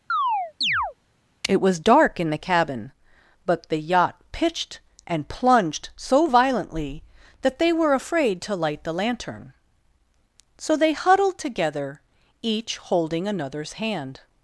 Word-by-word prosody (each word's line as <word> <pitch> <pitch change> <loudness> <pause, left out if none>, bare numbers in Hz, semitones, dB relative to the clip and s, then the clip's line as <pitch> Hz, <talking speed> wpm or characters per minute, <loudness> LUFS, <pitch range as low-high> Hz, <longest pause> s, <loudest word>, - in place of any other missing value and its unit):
It 190 -2 +3
was 190 -2 +3
dark 235 - +6
in 160 -3 -1
the 150 - -3
cabin, 155 - 0 0.5
but 175 -2 -1
the 160 - 0
yacht 175 +2 +2 0.2
pitched 330 +1 -3 0.3
and 160 -4 -4
plunged 245 -12 +2
so 280 +6 +3
violently 220 - +1 0.4
that 265 0 0
they 335 0 +4
were 325 -3 +3
afraid 260 - 0
to 210 - -4
light 155 -4 -3
the 165 - -5
lantern. 165 - -5 1.0
So 315 - 0
they 315 0 +3
huddled 380 +4 +3
together, 155 - -4 0.4
each 225 -1 -3
holding 170 +1 -2
another's 150 -5 -6
hand. 180 - -6
190 Hz, 125 wpm, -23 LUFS, 155-260 Hz, 1.0 s, dark